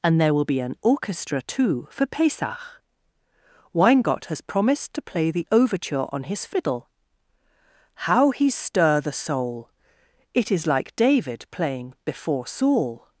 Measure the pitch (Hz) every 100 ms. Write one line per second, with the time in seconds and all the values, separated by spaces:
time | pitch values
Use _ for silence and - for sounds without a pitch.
0 | 170 165 156 147 147 131 123 - 220 277
1 | - 175 - 139 - - 254 123 - -
2 | 277 - 320 - 113 110 - - _ _
3 | _ _ _ _ _ _ _ 170 202 269
4 | 180 135 - 160 - 196 214 285 - -
5 | - 175 160 165 - 226 254 180 - 139
6 | - 143 131 202 - 392 - 123 _ _
7 | _ _ _ _ _ _ _ _ _ -
8 | - 196 285 - 285 - - 190 160 151
9 | 147 - - 139 123 120 - _ _ _
10 | _ _ _ 254 - 185 156 135 - -
11 | 240 285 139 117 - - 156 131 123 -
12 | - 131 - 139 120 - 269 269 127 117
13 | _ _